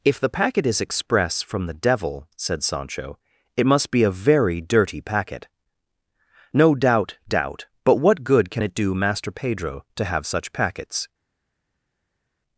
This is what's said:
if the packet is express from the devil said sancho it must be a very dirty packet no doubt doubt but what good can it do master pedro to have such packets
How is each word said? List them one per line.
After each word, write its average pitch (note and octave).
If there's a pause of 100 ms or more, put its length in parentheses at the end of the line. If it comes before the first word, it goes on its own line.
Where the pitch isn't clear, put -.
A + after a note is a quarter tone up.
if C#3+
the C3
packet G3
is A2+
express -
from F#2
the D#2+
devil D#2
said E2
sancho C#2 (360)
it B2
must C#3+
be B2+
a G#2+
very G2
dirty F#2
packet - (1080)
no D#3
doubt A#2+ (100)
doubt C#2+ (180)
but B2+
what D#3+
good A#2+
can A2
it G#2
do G2
master G2+
pedro F2+ (120)
to G#2+
have E2+
such -
packets - (1500)